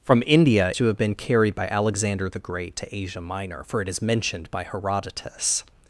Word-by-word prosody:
From 125 -2 +5
India 130 - +6
to 125 - +1
have 110 -3 +2
been 105 -2 +1
carried 110 -4 +2
by 95 -2 -3
Alexander 100 -2 0
the - - -9
Great 90 -1 -8
to - - -8
Asia 95 -2 -7
Minor, 95 -1 -8
for - - -3
it 95 - -5
is 95 - -3
mentioned 115 -2 -2
by - - -5
Herodotus. 100 0 -2
100 Hz, 195 wpm, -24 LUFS, 95-110 Hz, -, India